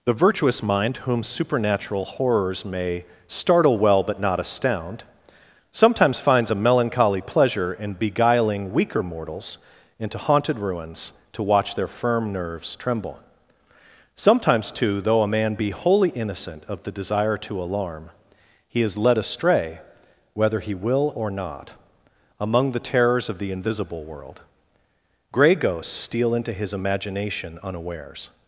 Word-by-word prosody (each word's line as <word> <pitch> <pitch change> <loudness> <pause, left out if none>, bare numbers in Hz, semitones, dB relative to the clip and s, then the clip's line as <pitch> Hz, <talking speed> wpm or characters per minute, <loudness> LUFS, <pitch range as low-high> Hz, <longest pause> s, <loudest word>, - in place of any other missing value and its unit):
The 120 - +3
"virtuous 145 - +3
mind," 105 +4 0
whom 125 -2 -2
supernatural 105 - -2
horrors 105 -8 -1
may 90 -2 -4 0.2
"startle 170 -9 +4
well 100 -2 +5
but 100 +1 -5
not 95 -3 0
astound," 90 - -2 0.7
sometimes 225 - +5
finds 120 -4 +4
a 110 -3 -1
melancholy 120 -4 +3
pleasure 90 -1 +1
in 100 +2 -8
beguiling 105 -1 +1
weaker - - +1
mortals 80 -2 -9 0.4
into 110 -1 -6
haunted 145 -4 +2
ruins 85 -5 -6 0.2
to 110 - -5
watch 100 -1 +2
their - - -2
firm 115 -3 -2
nerves 85 -3 -6
tremble. 120 -5 -5 1.0
Sometimes 200 - +4
too, 100 -4 -1
though 110 +3 +3
a 105 - +2
man 110 +1 0
be 105 0 -2
wholly 185 - +3
innocent 95 - -6
of - - -8
the - - -8
desire 105 +2 -1
to 105 -2 -7
alarm, 90 -3 -6 0.6
he 120 - -1
is 105 -3 -1
led 120 +2 +4
astray, 80 -5 0 0.5
whether 110 0 +1
he 105 - -6
will 130 +10 0
or 110 -2 -3
not, 90 -9 -8 0.7
among 120 +6 +2
the 120 - -3
terrors 120 -1 +2
of 105 - -5
the 100 +1 -6
invisible 95 -4 -5
world. 75 -1 -15 0.9
Grey - - +7
ghosts - - -1
steal 120 0 0
into 120 0 -2
his 105 0 -5
imagination 100 -2 -4
unawares. 85 -3 -9
105 Hz, 140 wpm, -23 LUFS, 95-120 Hz, 1.0 s, Grey